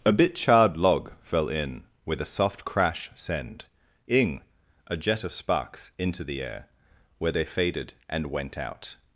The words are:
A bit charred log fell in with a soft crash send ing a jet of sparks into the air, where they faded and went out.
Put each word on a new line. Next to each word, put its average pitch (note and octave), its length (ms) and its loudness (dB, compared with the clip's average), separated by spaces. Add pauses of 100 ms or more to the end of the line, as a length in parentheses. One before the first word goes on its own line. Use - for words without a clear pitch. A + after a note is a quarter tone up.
A G#2+ 80 6
bit G#2 220 4
charred A2+ 440 6
log E2+ 340 4 (100)
fell D#2+ 260 0
in C#2 360 -4 (240)
with D#2 140 -2
a D2+ 40 -2
soft - 400 -2
crash - 480 -2
send C2+ 520 -6 (420)
ing A2+ 340 2 (460)
a F2 100 -4
jet G#2+ 260 -2
of F2+ 80 -6
sparks - 680 -4
into F2+ 240 -2
the C#2 180 -6
air, A1 240 -10 (540)
where E2 120 0
they A2+ 140 0
faded E2 480 -2 (160)
and D2+ 220 -4
went C#2+ 260 -6
out. - 380 -10 (200)